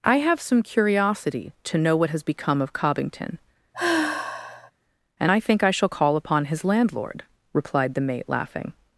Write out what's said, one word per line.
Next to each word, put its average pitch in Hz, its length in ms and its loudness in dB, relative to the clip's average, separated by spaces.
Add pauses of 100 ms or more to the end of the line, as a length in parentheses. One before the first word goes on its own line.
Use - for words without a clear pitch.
"I 247 140 4
have 320 240 0
some 240 220 2
curiosity 202 880 0 (120)
to - 120 -2
know 160 180 4
what 160 140 2
has 151 140 -4
become 147 360 -2
of 135 140 -4
Cobbington; 147 640 -4 (1800)
and 165 120 4
I 196 100 4
think 220 240 2
I 190 80 6
shall 190 180 0
call 151 280 2
upon 151 300 0
his 151 180 -4
landlord," 190 580 0 (300)
replied 131 420 0
the 139 60 0
mate, 131 280 -2
laughing. - 460 -4 (240)